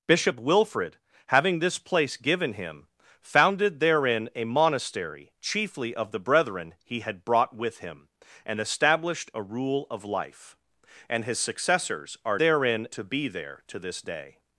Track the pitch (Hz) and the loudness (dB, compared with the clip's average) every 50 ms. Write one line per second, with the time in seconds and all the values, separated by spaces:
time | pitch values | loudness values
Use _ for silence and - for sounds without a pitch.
0 | _ - 165 170 - 196 143 120 113 135 170 208 214 - - 113 90 80 - _ | _ 4 2 4 4 0 -2 0 0 4 4 4 4 2 0 -4 -4 -4 -8 _
1 | _ _ _ _ _ - 127 135 156 190 180 165 165 180 - - _ - 190 170 | _ _ _ _ _ 4 4 4 4 4 0 2 0 -2 -2 -4 _ 0 0 2
2 | 151 127 - - 117 139 170 180 180 131 104 101 90 82 78 71 - _ _ _ | 2 0 -4 -4 0 0 0 0 0 -4 -4 -6 -8 -10 -10 -14 -20 _ _ _
3 | _ - - _ _ - - 147 156 185 202 180 208 208 165 135 156 165 160 151 | _ -20 -20 _ _ 4 6 6 6 6 4 2 0 -2 0 2 2 4 4 4
4 | 139 127 117 110 110 117 _ 120 113 113 120 147 160 160 143 123 - - - 104 | 4 2 2 0 -2 -6 _ -6 -4 0 4 4 4 4 4 0 -4 -6 -6 -6
5 | 87 80 76 71 73 _ _ _ - - - 208 214 190 - 147 123 117 - - | -6 -6 -8 -14 -18 _ _ _ -8 -4 -4 -4 -4 -4 -6 -6 -6 -6 -4 -6
6 | 110 107 110 104 90 127 139 160 156 120 95 90 82 80 - _ _ _ 120 117 | -6 -4 -6 -6 0 4 4 4 4 2 -4 -8 -10 -10 -14 _ _ _ -8 -6
7 | 107 110 104 90 _ 113 120 113 117 - - 107 117 113 - - - 87 78 71 | -6 -8 -10 -8 _ 2 4 4 4 2 -2 -6 -6 -6 -6 -6 -12 -12 -12 -14
8 | 73 _ _ _ - - - - _ - 107 107 107 - - - 151 147 160 165 | _ _ _ _ -20 -20 -20 -14 _ -6 -4 -4 -4 -4 -2 2 4 4 4 2
9 | 160 175 165 - - - - 117 101 95 110 123 131 135 135 139 - _ 117 104 | 0 -4 -6 -6 -10 -10 -10 -10 -8 -6 -6 -4 -2 -2 -2 -2 -4 _ -10 -10
10 | 98 101 101 92 78 71 - - - - - _ _ _ _ _ _ _ - - | -6 -4 -4 -4 -4 -6 -12 -20 -20 -20 -20 _ _ _ _ _ _ _ -20 -20
11 | - _ 120 117 113 127 113 - - - 110 - - - 175 180 - - 98 76 | -8 _ -4 -4 -4 -4 -4 -4 -4 -6 -6 -4 0 0 0 0 0 -6 -6 -8
12 | 71 - - _ _ 113 101 98 160 165 156 147 135 123 113 110 113 - - - | -8 -14 -18 _ _ -2 0 2 2 2 2 2 2 0 0 -2 -4 -8 -10 -12
13 | 107 92 - 143 147 123 90 90 76 71 69 - _ - - 101 90 90 87 - | -8 -6 -6 -6 -6 -6 -8 -8 -10 -10 -14 -18 _ -14 -14 -10 -10 -10 -10 -10
14 | - 95 85 78 71 69 _ _ _ _ _ | -10 -10 -10 -10 -12 -16 _ _ _ _ _